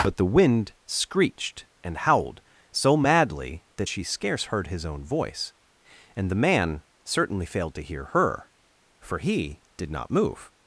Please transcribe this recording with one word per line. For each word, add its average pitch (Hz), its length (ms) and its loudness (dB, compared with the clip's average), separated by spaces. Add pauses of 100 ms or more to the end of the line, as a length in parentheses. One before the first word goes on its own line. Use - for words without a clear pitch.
But 101 140 0
the 95 80 4
wind 117 480 4 (120)
screeched - 800 -2 (160)
and 82 140 -6
howled 98 440 2 (300)
so 139 260 4
madly 107 680 2 (100)
that 101 140 -2
she - 160 -6
scarce 170 420 -4
heard 98 240 -2
his 82 160 -4
own 73 200 -6
voice, - 480 -4 (640)
and 98 160 -2
the 92 60 0
man 104 480 2 (200)
certainly 98 420 -2
failed 82 280 -4
to - 80 -8
hear 76 240 -8
her, - 440 -2 (500)
for - 180 -6
he 110 420 -4 (160)
did 80 140 -8
not 73 200 -8
move. - 420 -2 (140)